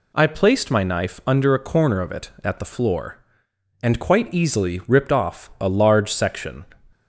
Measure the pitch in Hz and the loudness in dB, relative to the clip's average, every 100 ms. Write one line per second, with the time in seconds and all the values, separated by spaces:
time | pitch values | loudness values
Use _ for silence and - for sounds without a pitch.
0 | _ - 156 - 202 262 - 113 95 87 | _ 0 0 2 2 2 0 0 0 -2
1 | 92 - - 135 135 135 - 165 156 95 | -4 -6 -2 0 2 0 0 0 0 0
2 | 90 - - - 101 - - - 120 82 | -4 -8 -14 -8 -8 -6 -10 -4 -2 -2
3 | 57 - _ _ _ _ _ _ 120 120 | -6 -18 _ _ _ _ _ _ -2 -2
4 | - 196 240 175 165 110 92 90 - 131 | 2 0 2 -2 -2 0 -2 -4 2 2
5 | 139 139 87 - - - 98 98 107 107 | 2 -2 -2 -8 -20 -6 -2 2 4 4
6 | 104 - 101 - - 65 - - _ _ | 2 -4 -4 -6 -14 -14 -20 -20 _ _